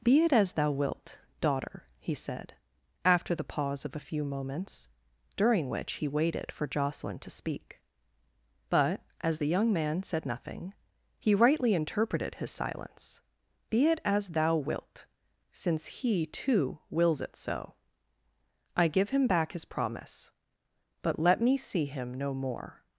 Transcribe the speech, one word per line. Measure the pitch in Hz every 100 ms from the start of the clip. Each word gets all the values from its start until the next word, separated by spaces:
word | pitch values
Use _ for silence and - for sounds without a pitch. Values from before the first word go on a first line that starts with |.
"Be | - 285
it | 330
as | 247 190
thou | - 147
wilt, | 139 143 - - - _ _
daughter," | 156 135 - - _ _
he | -
said, | 147 - 127 - - _ _ _ _
after | 185 175 -
the | 165
pause | 143 - 139 139
of | 139
a | 151 -
few | 151
moments, | 143 139 135 143 190 - - _ _ _ _
during | - 220 214 135
which | 101 -
he | - 147
waited | 147 165 - -
for | -
Jocelyn | 147 151 143 - 113 101
to | -
speak; | - - 143 _ - _ _ _ _ _ _ _ _ _
but, | 165 143 190 _ _
as | 165 156
the | 147
young | 175 233
man | 185 151 160
said | 190 160
nothing, | 147 120 - - 175 - _ _ _ _
he | 214
rightly | 202 240 302 240
interpreted | 180 156 - 220 156 80
his | - -
silence, | - 120 - - - - - _ _ _ _ _
"be | 220 302
it | 320
as | - 202 196
thou | 160 160
wilt, | 165 135 - _ - - _ _ _ _
since | - 180 160 -
he, | - 240 190 156
too, | - - 233 131 151 _
wills | 156 170 143
it | -
so. | - - 78 - _ _ _ _ _ _ _ _ _ _
I | - 170
give | 180 208
him | 277
back | 254 180 160
his | 165
promise. | - - 113 113 - - - _ _ _ _ _ _ _
But | 156 -
let | 170 -
me | 233 269
see | - 175
him | 139 135 123
no | 127 139
more." | 135 135 120 - - _